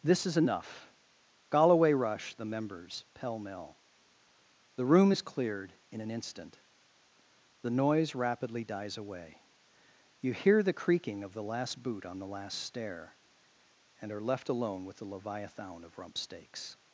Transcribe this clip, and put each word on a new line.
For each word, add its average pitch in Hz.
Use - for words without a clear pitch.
This 175
is 170
enough; 117
galloway 165
rush 110
the 117
members 107
pell 117
mell. 92
The 127
room 185
is 190
cleared 104
in 110
an 110
instant; 101
the 120
noise 143
rapidly 120
dies 104
away; 90
you 127
hear 202
the 185
creaking 123
of 98
the 107
last 120
boot 107
on 90
the 98
last 101
stair, 92
and 104
are 104
left 127
alone 107
with 95
the 110
leviathan 98
of 85
rump 85
steaks. -